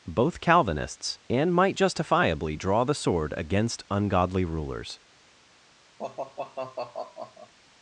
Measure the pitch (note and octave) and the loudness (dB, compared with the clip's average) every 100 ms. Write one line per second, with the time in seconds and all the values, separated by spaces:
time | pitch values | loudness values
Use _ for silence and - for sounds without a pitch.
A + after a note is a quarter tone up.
0 | - E2 C#3 - - E3+ A#2+ D2 B1 - | -2 0 0 2 4 6 6 0 -4 -8
1 | - - _ A#2+ E3 F3 F#3+ F3 F#3 - | -10 -12 _ 0 2 4 2 2 0 0
2 | D#3+ E3 C3+ D#2 D#2+ D2+ F#2 G#2 B2+ C#3+ | 0 2 2 0 -2 -2 0 2 2 0
3 | C#3 F2+ D2+ - D#2 F#2+ A#2 - - G2+ | 0 0 -2 -6 -2 0 0 -4 -4 -2
4 | G2+ F#2+ F2+ F#2 F2 D#2+ C#2+ A#1+ A#1 - | 2 2 2 0 -2 -4 -4 -8 -10 -16
5 | _ _ _ _ _ _ _ _ _ _ | _ _ _ _ _ _ _ _ _ _
6 | C3+ - C3 - B2+ - C3 B2+ B2 B2+ | -12 -10 -12 -10 -10 -8 -10 -8 -10 -10
7 | A#2+ - A2+ - - _ _ _ | -12 -12 -16 -16 -20 _ _ _